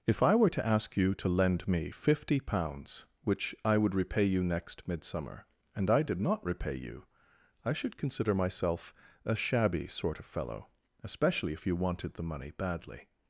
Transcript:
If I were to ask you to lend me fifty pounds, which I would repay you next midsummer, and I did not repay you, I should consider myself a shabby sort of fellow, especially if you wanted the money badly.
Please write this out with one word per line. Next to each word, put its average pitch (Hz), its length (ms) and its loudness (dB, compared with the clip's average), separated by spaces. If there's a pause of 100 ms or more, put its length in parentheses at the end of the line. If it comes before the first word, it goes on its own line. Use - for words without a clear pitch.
If - 160 4
I 147 100 6
were 226 160 6
to - 160 -2
ask 110 320 2
you 95 160 4
to - 140 -4
lend 92 400 4
me 85 240 0
fifty 147 500 2
pounds, 78 680 -4 (180)
which - 320 -2 (100)
I 107 140 4
would 104 160 2
repay 95 300 2
you 95 180 2
next - 440 -4
midsummer, 80 600 -6 (280)
and 92 140 0
I 131 140 4
did 92 180 -2
not 175 240 -2
repay 90 300 -4
you, 64 320 -12 (580)
I 120 80 0
should 220 240 -6
consider 107 380 0
myself 92 580 0 (320)
a 110 100 0
shabby 95 520 0
sort - 340 -4
of - 60 -16
fellow, 58 420 -8 (340)
especially - 520 -2
if - 120 -12
you 90 120 2
wanted 87 380 -2
the 85 80 -8
money 76 280 -6
badly. - 560 -8 (220)